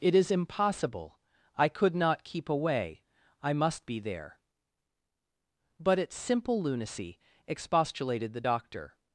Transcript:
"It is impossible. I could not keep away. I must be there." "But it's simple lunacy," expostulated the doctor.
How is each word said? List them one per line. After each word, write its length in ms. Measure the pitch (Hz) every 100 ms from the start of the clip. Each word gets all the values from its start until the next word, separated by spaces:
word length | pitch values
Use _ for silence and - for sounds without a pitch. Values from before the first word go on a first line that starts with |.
"It 140 | 180
is 180 | 190 180
impossible. 880 | 185 170 - 202 196 143 104 78 _ _ _ _ -
I 100 | 151
could 260 | - 190
not 300 | 170 165 156
keep 240 | - 170 -
away. 560 | 143 160 131 87 78 _ _ _ _
I 80 | 143
must 340 | 147 160 -
be 140 | - 113
there." 400 | 104 87 76 - _ _ _ _ _ _ _ _ _ _ _ _ _ _
"But 180 | 170 190
it's 160 | 175
simple 480 | - - 240 240 233
lunacy," 560 | 156 127 110 - 87 - _ _ -
expostulated 840 | 160 - 170 156 - 131 120 110
the 140 | 113
doctor. 540 | 123 117 _ 90 73 _ _